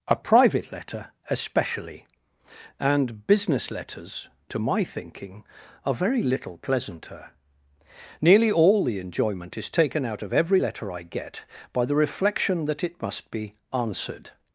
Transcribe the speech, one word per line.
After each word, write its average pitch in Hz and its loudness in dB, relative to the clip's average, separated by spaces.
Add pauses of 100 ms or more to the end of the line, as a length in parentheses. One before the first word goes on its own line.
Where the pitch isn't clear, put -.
A - 4
private 220 4
letter 98 -10 (180)
especially. 87 -4 (760)
And 135 0
business 107 2
letters, - -10 (200)
to - -4
my 151 0
thinking, - -10 (420)
are 139 0
very 202 0
little 123 -2
pleasanter. 92 -6 (920)
Nearly 214 8
all 180 6
the 110 0
enjoyment 92 -2
is - -8
taken 147 2
out 110 -4
of 101 -6
every 165 4
letter 110 -2
I 87 -6
get 85 -10 (280)
by 123 2
the 143 0
reflection 170 0
that 147 -2
it - -6
must - -6
be 107 -6 (180)
answered. 107 -4 (240)